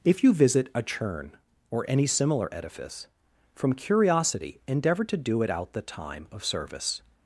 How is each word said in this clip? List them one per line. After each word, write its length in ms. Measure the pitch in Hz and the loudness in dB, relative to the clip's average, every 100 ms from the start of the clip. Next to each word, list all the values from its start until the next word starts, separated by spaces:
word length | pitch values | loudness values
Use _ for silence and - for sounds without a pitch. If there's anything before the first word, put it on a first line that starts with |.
If 200 | 165 175 | 4 6
you 100 | 262 | 6
visit 360 | 175 131 135 127 | 8 6 6 0
a 80 | 120 | -4
churn 560 | 113 - 110 82 71 - _ _ _ | -4 -4 -4 -6 -10 -18 _ _ _
or 160 | 117 - | -6 0
any 200 | 135 139 | 0 2
similar 440 | - 139 143 92 | 2 0 0 -4
edifice, 540 | 85 78 - 65 - - _ _ _ _ | -6 -12 -12 -14 -14 -18 _ _ _ _
from 200 | - 135 | -2 -2
curiosity, 840 | 131 - 214 202 165 165 - 73 - - | -2 0 2 4 4 0 -4 -8 -12 -4
endeavor 360 | 135 156 175 | 0 2 0
to 120 | 220 | -2
do 280 | 180 127 110 | -4 -2 0
it 80 | 110 | 0
out 220 | 85 90 | -2 -4
the 100 | 110 | -8
time 440 | - - 76 78 78 | -10 -12 -10 -12 -14
of 120 | 104 | -8
service. 600 | - 85 69 71 - - _ _ | -6 -6 -8 -8 -6 -8 _ _